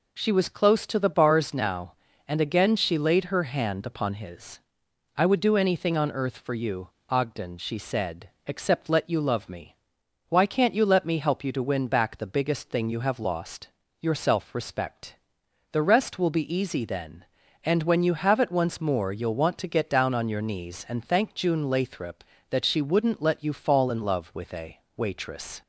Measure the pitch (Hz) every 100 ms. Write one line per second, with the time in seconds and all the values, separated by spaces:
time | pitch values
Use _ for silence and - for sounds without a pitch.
0 | _ - - 190 180 - 208 220 - 214
1 | 185 165 151 160 147 135 107 90 90 _
2 | _ _ - 156 147 175 196 220 - 160
3 | 151 180 185 180 143 139 110 95 117 -
4 | 101 101 95 87 - - _ _ _ _
5 | _ - 175 196 214 208 190 175 175 165
6 | 151 135 127 - - 120 113 92 90 _
7 | _ 131 120 110 90 87 - 107 - 117
8 | 92 82 - _ - - - 180 - 160
9 | - 165 147 113 - 87 76 _ _ _
10 | _ _ _ 170 202 - 247 208 208 190
11 | 160 165 147 131 135 131 127 139 127 127
12 | 110 - 98 143 139 147 - 123 113 117
13 | 131 123 104 82 - - - _ _ _
14 | 160 151 - 107 - 120 - - 87 _
15 | - - _ _ _ _ _ 156 156 233
16 | - - 175 156 - 175 196 143 113 95
17 | 80 82 - _ _ _ - 170 160 170
18 | 175 156 190 214 254 175 170 - 156 127
19 | 98 104 117 110 160 165 175 160 - 131
20 | 131 123 113 104 110 95 87 87 - 120
21 | - 180 214 - 180 160 143 131 131 -
22 | 87 - - _ _ 135 - 156 143 190
23 | 226 - 156 - 151 143 - 139 127 113
24 | 104 92 85 90 87 87 80 - _ -
25 | 110 92 - 73 - -